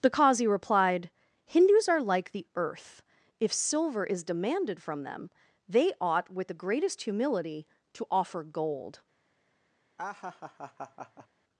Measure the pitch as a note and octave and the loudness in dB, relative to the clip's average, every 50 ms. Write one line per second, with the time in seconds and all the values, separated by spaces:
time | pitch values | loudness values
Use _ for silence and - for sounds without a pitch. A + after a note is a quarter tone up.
0 | - B3+ - - D4+ C4+ B3+ A3+ A#3+ A3 G3+ G3 - - A3 G3 F#3+ F#3 F3+ F3+ | 6 4 6 6 6 6 6 4 2 2 0 0 0 2 4 4 4 4 2 0
1 | F3 E3+ _ _ _ _ _ _ _ - - E4 F#4 F#4+ G4+ A4 G#4 F#4+ E4+ D#4+ | -4 -8 _ _ _ _ _ _ _ 0 6 6 8 8 8 6 6 4 0 0
2 | B3+ G3+ F3+ F#3 F3+ - - G3+ - _ _ F3 E3+ D3 - - - - - - | 2 2 0 0 0 -4 -10 -10 -10 _ _ -4 -4 -4 -4 -10 -18 -20 -20 -20
3 | _ _ _ _ _ _ _ _ A3+ G#3 - - - - D4 D4+ E4 D#4+ B3+ G#3 | _ _ _ _ _ _ _ _ -2 0 0 -2 -2 -2 -2 -2 -2 -2 -2 -4
4 | F#3 - G3 F3+ E3 F#3 F3 E3+ F3+ A3 D#4+ G4+ F#4 A#3 F3+ - - - D3+ C#3+ | -2 -2 -4 -4 -4 -4 -4 -2 -2 -2 -2 -2 -2 -4 -6 -8 -8 -8 -8 -8
5 | C#3 C3 B2+ - - E3 _ _ _ _ _ _ _ - F3+ A#3+ D#4 F#4+ - _ | -8 -10 -10 -12 -12 -16 _ _ _ _ _ _ _ 0 2 2 2 2 0 _
6 | F3+ F3 D#3+ F3 F3 - F#3 F#3 F#3 - E3+ D#3+ F3+ F#3+ G#3+ C#4+ F4+ F#4+ - - | -2 0 0 0 -2 -2 -8 -8 -8 -8 -8 -8 -4 -2 -2 0 -2 -4 -4 -6
7 | - A#3 G3+ G#3 B3+ D4 B3+ F3+ D#3+ D#3+ D3+ D3+ D#3 _ _ _ _ _ _ - | -6 -4 -2 -2 0 0 -2 -2 -4 -6 -10 -10 -14 _ _ _ _ _ _ -12
8 | A3+ _ F3+ F#3+ F#3+ - - F3 D3+ D#3 D3+ E3 D#3 D#3 D3 C3 G2 F#2+ - - | -6 _ -2 -2 -2 -2 -8 -10 -10 -8 -6 -4 -4 -4 -4 -6 -10 -14 -16 -18
9 | _ _ _ _ _ _ _ _ _ _ _ _ _ _ _ _ _ _ _ - | _ _ _ _ _ _ _ _ _ _ _ _ _ _ _ _ _ _ _ -10
10 | F3 G3 G3 - - F3+ F3 _ E3 D3 _ _ D3 C3+ _ _ C#3 - _ - | -10 -10 -10 -10 -12 -14 -14 _ -18 -18 _ _ -16 -16 _ _ -16 -14 _ -18
11 | B2 - _ C#3 C3 _ _ _ _ _ _ | -18 -18 _ -20 -20 _ _ _ _ _ _